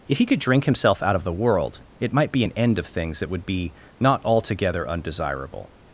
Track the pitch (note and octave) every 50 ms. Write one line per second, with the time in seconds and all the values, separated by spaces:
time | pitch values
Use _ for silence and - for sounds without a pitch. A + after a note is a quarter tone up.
0 | - - C#3 - A#3+ - F3 C#3+ - C3 B2+ C#3 C#3+ D3+ B2 - - A2 G2 -
1 | - F#2+ G2+ F2+ D#2 F#2 E2+ F2+ A2+ A#2+ G#2 F2 C#2+ A#1 - - - - - -
2 | A#2+ A#2 A2+ C#3 D#3 - - C3+ A2 - - G#2+ A#2 A#2+ A2 F2 E2+ - - F2+
3 | E2 D#2+ D#2 - - D2+ F#2 F2 E2+ - F#2+ F2+ F2 D#2+ - - - - - -
4 | B2 C3+ C3+ - - A#2 A2+ A2+ - - G#2+ F#2 G2+ F2+ E2+ F2 E2 B1+ E2+ E2+
5 | D#2 D#2+ D#2 E2 D#2 C#2+ C#2 C2+ C2+ - - G1+ G1+ - - - - -